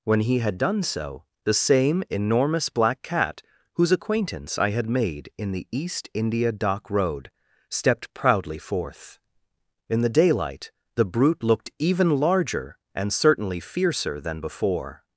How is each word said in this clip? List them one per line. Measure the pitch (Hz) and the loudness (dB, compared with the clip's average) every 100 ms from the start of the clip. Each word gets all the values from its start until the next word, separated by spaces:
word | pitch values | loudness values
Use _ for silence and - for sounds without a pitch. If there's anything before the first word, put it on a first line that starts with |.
When | - 110 | 2 2
he | 110 127 | 2 2
had | 113 92 | 0 0
done | 143 214 | -2 0
so, | 180 - 73 69 _ _ | -2 -4 -8 -10 _ _
the | - | 0
same | 107 - 131 135 175 - | 0 4 4 4 0 -2
enormous | 101 104 117 139 160 - | -2 2 2 2 -2 -2
black | 123 113 131 | 0 0 0
cat, | - 175 82 - _ _ _ | -6 -2 -2 -4 _ _ _
whose | - 170 | 0 2
acquaintance | 180 - 214 202 78 73 - | 2 0 -4 -2 -6 -8 -2
I | 104 | 0
had | 110 110 | 0 -2
made | 127 104 73 - - | 0 0 -4 -12 -8
in | 101 | -4
the | 92 - | -4 -4
East | 127 175 - - | -6 -6 -8 -6
India | 110 113 117 117 | -4 -2 0 -2
Dock | 107 104 101 - | 0 -2 -2 -2
Road, | 101 92 71 65 _ _ _ _ | 0 0 -2 -10 _ _ _ _
stepped | - 131 120 - | -2 0 0 -4
proudly | - 131 104 76 80 | 0 2 2 -2 -10
forth. | - 95 76 - - - _ _ _ _ _ _ _ | -4 -4 -4 -12 -20 -20 _ _ _ _ _ _ _
In | 113 | 0
the | 117 | 2
daylight | 127 175 117 73 67 - _ _ | 4 4 2 -2 -8 -16 _ _
the | - | -2
brute | 101 113 139 170 | 0 4 2 2
looked | 113 110 - _ | 2 0 0 _
even | 156 180 175 143 | 0 2 2 4
larger | 151 185 151 78 65 - _ - | 2 2 0 -4 -6 -16 _ -4
and | 101 | -4
certainly | - 156 - 101 90 | 4 4 4 0 -4
fiercer | - - 180 - - 73 | -6 -2 -2 -2 -4 -4
than | 76 80 | -6 -6
before. | 78 - 104 87 69 69 _ | -8 -2 0 0 -4 -14 _